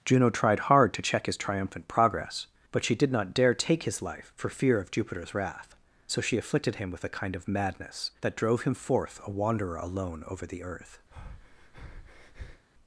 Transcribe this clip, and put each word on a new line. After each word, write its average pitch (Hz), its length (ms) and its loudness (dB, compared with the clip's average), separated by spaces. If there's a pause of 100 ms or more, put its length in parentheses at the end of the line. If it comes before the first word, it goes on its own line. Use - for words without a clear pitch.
Juno 127 240 6
tried 107 300 4
hard 135 340 6
to - 80 -6
check - 260 -2
his 98 100 -2
triumphant 98 520 -6
progress, 98 600 2 (240)
but 127 120 0
she 120 120 0
did 139 160 2
not 101 220 -2
dare 127 200 6
take - 300 0
his - 180 -4
life 82 340 -10
for - 140 -4
fear 123 300 4
of 90 120 -8
Jupiter's 92 420 -4
wrath; 95 420 -4 (320)
so - 140 -2
she - 160 0
afflicted 123 380 0
him 95 160 -6
with 85 120 -8
a - 60 -4
kind 92 260 -6
of 90 120 -8
madness - 640 -4 (100)
that 110 140 -2
drove 117 260 2
him 131 120 0
forth - 520 -2
a 101 60 -8
wanderer 101 440 -2
alone 87 520 -6
over 90 180 -8
the 87 180 -10
earth. - 360 -12 (1900)